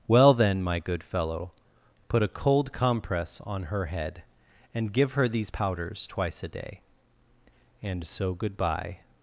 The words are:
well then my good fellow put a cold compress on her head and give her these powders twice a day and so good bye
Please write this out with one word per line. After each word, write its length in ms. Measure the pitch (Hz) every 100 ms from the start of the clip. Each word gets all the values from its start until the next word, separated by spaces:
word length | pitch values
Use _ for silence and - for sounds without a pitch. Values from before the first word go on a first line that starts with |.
| -
well 260 | 117 139
then 280 | 120 104 95
my 180 | 90 85
good 240 | 85 87
fellow 480 | - 92 80 82 90 _ _ _ _ _ _
put 160 | 117
a 40 | 107
cold 440 | - 143 139 135
compress 720 | - 127 117 - 87 85 -
on 180 | - 98
her 220 | 82 104
head 380 | 82 87 78 - - _ _ _ _
and 200 | 117 110
give 200 | 110 135
her 140 | 139 123
these 220 | 113 104
powders 600 | - 101 87 85 98 -
twice 360 | - 87 -
a 60 | 85
day 320 | - - - _ _ _ _ _ _ _ _ _ _
and 240 | 101 90 82
so 260 | - 95
good 240 | 90 107 101
bye 420 | 87 85 87 92 _ _